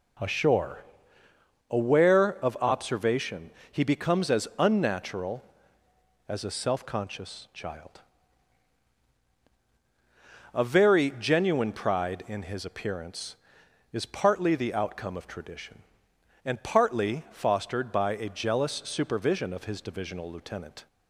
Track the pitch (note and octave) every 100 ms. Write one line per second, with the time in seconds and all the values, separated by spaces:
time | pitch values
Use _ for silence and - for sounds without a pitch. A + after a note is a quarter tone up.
0 | _ - G2 - D#3 A2 - - - -
1 | _ _ _ _ _ _ _ A#2+ A#2 D3
2 | F3 F#3+ G3 - B2+ - B2 C3 - A#2
3 | A2+ B2+ - F#2 E2 - - - C3+ C#3+
4 | - F3 F3+ A2+ - - F3+ G#3+ C3 F#2
5 | - G2 F2+ B2 - _ _ _ _ _
6 | _ _ - G#2 G2+ - B2+ C3+ - A2
7 | G2 - F#2 - - - E2+ D#2 D#2+ -
8 | _ _ _ _ _ _ _ _ _ _
9 | _ _ _ _ _ _ _ _ _ _
10 | _ _ - - - A#2 A#2+ E3+ G#3 F#3
11 | C#3 C3 G#2 D#3+ F#3+ D3 A2 - A2 F#2+
12 | F2+ F#2 - G#2 F2+ G2+ F#2 - G#2+ F#2
13 | E2 - - - _ - _ _ _ A#2
14 | - - G3+ G3+ F3 D#3 A#2+ A2 G#2+ -
15 | G2+ F2+ - - E2+ E2 - - _ _
16 | _ _ _ _ C3 B2 - A3 A#3 B2
17 | G2+ C3 - - A#2+ G2+ - B2 B2+ G#2
18 | G2+ G#2+ G#2+ F#2+ A2 A#2+ C#3+ - - -
19 | D3 A2+ A#2+ F#3+ G#2 F2+ - G2+ - F#2
20 | F2 F2+ E2+ E2+ - G2+ D#2 - - _